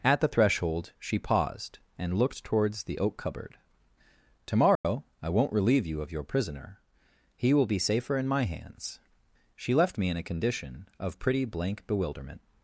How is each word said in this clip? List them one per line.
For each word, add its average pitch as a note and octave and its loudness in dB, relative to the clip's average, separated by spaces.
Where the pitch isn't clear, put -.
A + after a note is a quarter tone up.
At C#3 4
the D#3 2
threshold F2 2
she - -2
paused, - -2
and F2+ -2
looked B2 0
towards G#2+ 0
the - -6
oak G#2 0
cupboard. - -8
"Tomorrow B2+ 2
I D#2 -4
won't G#2+ 2
relieve G#2+ 4
you D#2 -4
of D2+ -6
your D#2 -4
prisoner. F2 -4
He B2+ 2
will C#3 4
be G2+ 2
safer A#2+ 0
in C3 -2
my C3+ 0
hands." D#2+ -8
She - -2
left E3+ 2
me F#2 2
in E2+ 0
a E2+ -4
condition E2 -4
of F#2 -6
pretty C3 0
blank G2 -4
bewilderment. D2 -4